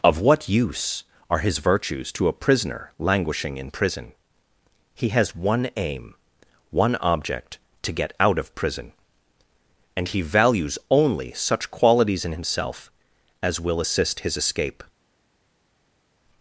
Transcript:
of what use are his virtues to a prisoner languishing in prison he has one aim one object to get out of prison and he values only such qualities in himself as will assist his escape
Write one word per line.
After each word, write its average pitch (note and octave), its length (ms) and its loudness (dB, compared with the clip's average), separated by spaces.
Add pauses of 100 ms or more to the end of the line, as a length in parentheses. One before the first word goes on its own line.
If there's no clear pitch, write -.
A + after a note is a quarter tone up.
of E2 160 6
what C3+ 300 4
use G#2 540 -2 (260)
are D#2+ 100 2
his E2+ 200 0
virtues D#2 540 0
to F#2 140 0
a D#2 60 2
prisoner A2+ 640 -2
languishing D#2 600 -2
in C#2 120 -10
prison C#2+ 440 -4 (840)
he A#2+ 140 -2
has A2 260 2
one A2 400 0
aim C2+ 380 -6 (560)
one G#2+ 260 2
object D#2 640 -2 (240)
to - 100 -6
get D#2+ 260 -4
out F#2+ 200 4
of - 180 -8
prison B1 380 -6 (1040)
and F#2 100 -2
he G2 140 -2
values F#2 560 2 (120)
only A2 440 2
such - 360 -2
qualities A2+ 540 4
in E2+ 80 -2
himself - 580 -6 (520)
as F2+ 180 -2
will E2 220 0
assist - 400 -2
his E2 180 -4
escape - 460 -4 (1600)